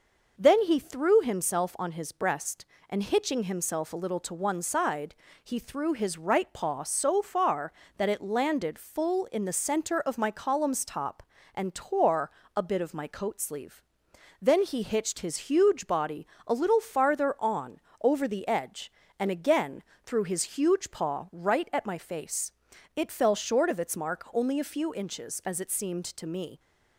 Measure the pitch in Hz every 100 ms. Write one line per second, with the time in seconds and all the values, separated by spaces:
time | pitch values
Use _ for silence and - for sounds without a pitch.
0 | _ _ _ - 233 415 370 311 - 254
1 | 320 440 269 190 - 180 180 - 180 160
2 | 156 - 190 143 - - - _ _ 196
3 | 202 403 - 262 185 185 - 160 156 170
4 | 180 180 - 170 196 180 170 302 349 151
5 | 151 - - - - 240 - 277 311 254
6 | 208 160 165 262 - - 160 139 151 -
7 | 269 370 - 359 370 147 151 - - -
8 | 196 208 196 226 285 294 165 156 - -
9 | 320 370 - 220 190 - - 311 - 330
10 | - 247 214 - - 277 294 262 - 160
11 | 139 - - _ - - 190 - - 392
12 | 262 160 147 _ _ - 185 190 165 156
13 | 147 - 202 - - 147 - - _ _
14 | _ _ - _ 190 339 392 254 202 220
15 | 214 - 180 - - 285 196 320 - 165
16 | 151 151 - - - 233 359 453 - 262
17 | 277 285 277 - 220 190 123 - _ _
18 | 240 285 269 196 - 208 131 - - _
19 | _ - 202 175 208 311 147 - _ _
20 | - 233 185 180 - - 311 381 - -
21 | 156 143 175 170 180 262 339 285 214 170
22 | - 165 - - - _ _ - - -
23 | - - 233 202 - 226 320 196 165 175
24 | 156 175 - 233 254 277 285 285 320 -
25 | 196 - 120 - 185 175 185 - 196 175
26 | 175 - 160 180 170 113 _ _ _